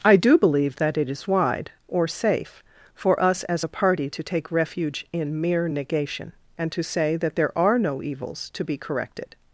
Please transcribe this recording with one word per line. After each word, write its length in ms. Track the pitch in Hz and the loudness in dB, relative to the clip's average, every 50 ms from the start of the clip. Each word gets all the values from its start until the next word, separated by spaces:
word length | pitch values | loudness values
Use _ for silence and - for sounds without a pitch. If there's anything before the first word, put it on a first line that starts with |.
| - | 8
I 120 | 208 208 | 6 6
do 220 | 185 175 233 294 | 6 8 6 6
believe 400 | 349 - 170 143 143 143 143 127 | 6 6 4 4 4 2 0 0
that 200 | - 160 151 147 | 0 -2 0 0
it 120 | 156 143 123 | -2 -2 -2
is 180 | 139 - - | -4 -8 -2
wide 440 | - 190 190 165 127 117 - 156 - - _ _ | 0 2 2 2 2 0 -2 -6 -12 -16 _ _
or 200 | - - 180 165 | -4 -2 -2 -2
safe 560 | 165 - - - 220 165 - - - - - _ _ _ - - _ _ | -2 -4 -2 0 0 0 0 -4 -8 -16 -20 _ _ _ -20 -20 _ _
for 260 | - - 190 175 - | -2 2 2 2 4
us 220 | 185 185 185 - - | 4 0 0 0 -2
as 220 | - 175 160 - | -4 -4 -2 -4
a 40 | |
party 420 | 160 - - 202 190 185 165 143 139 | -6 -4 0 2 2 2 2 -2 -4
to 140 | - - | -6 -8
take 280 | 160 - 185 165 151 - | -8 -4 -4 -4 -4 0
refuge 560 | 170 165 160 - - - 165 151 139 - - _ | 0 0 0 0 -2 -4 -4 -4 -4 -8 -10 _
in 300 | - 170 156 147 156 151 | -6 -4 -4 -2 -2 -2
mere 280 | 160 175 175 170 170 | 0 0 0 0 0
negation 680 | 165 147 143 139 - 165 151 147 139 - - - - - _ _ _ _ | 0 -2 -4 -2 -2 -2 -2 -2 -4 -6 -12 -12 -14 -16 _ _ _ _
and 140 | - 165 165 | -6 -6 -4
to 120 | - 170 160 | -2 -4 -6
say 320 | - - 180 156 151 160 | -4 -2 0 0 0 0
that 180 | 165 170 156 - | 0 -2 -2 0
there 220 | - 156 143 - | 0 0 0 2
are 220 | 165 175 202 233 247 | 2 2 4 4 2
no 220 | 214 156 135 139 - | 2 0 -2 -4 -4
evils 460 | 147 139 135 - - - - - - - | -6 -6 -6 -8 -8 -8 -10 -14 -14 -8
to 120 | - 165 | -6 -4
be 120 | 147 147 | -4 -4
corrected. 580 | 135 - - 151 123 110 - _ - - _ - _ _ _ | -6 -4 -4 -4 -4 -4 -4 _ -12 -12 _ -16 _ _ _